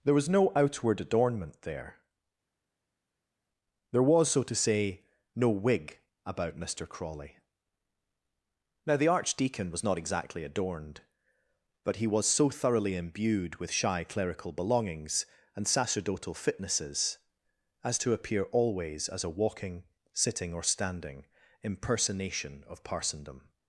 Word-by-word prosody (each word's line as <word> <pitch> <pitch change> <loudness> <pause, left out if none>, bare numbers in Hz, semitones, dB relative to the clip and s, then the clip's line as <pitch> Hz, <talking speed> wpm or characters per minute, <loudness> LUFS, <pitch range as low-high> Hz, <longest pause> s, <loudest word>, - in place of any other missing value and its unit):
There 145 -1 +5
was 145 +3 +3
no 195 +1 +6
outward 140 -7 +3
adornment 115 -9 +1
there; - - -10 1.9
there 125 - +4
was, 160 +2 +7
so 135 -3 +4
to 120 - -6
say, 105 -3 +2 0.3
no 120 0 +4
wig 105 -6 0 0.3
about - - -5
Mister - - -6
Crawley. 75 -3 -11 1.5
Now 150 - +4
the 150 +3 +4
archdeacon 130 - +1
was 85 - -3
not 95 -4 +1
exactly 80 - -4
adorned; 75 -1 -6 0.8
but - - -2
he 115 - -1
was 110 -1 +2
so 145 +7 +6
thoroughly 115 -7 +1
imbued 95 0 -2
with - - -8
shy - - +1
clerical - - -5
belongings 90 -7 0 0.3
and - - -5
sacerdotal - - +1
fitnesses 70 0 0 0.6
as 120 - +1
to 125 - +1
appear 105 -2 -1
always 90 -12 0
as 95 0 -5
a 85 -1 -6
walking, 100 -4 -3 0.3
sitting, 85 -2 0
or 85 - -7
standing 80 -8 -1 0.4
impersonation 95 - -1
of - - -16
parsondom. 75 -4 -5
100 Hz, 125 wpm, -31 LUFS, 85-120 Hz, 1.9 s, was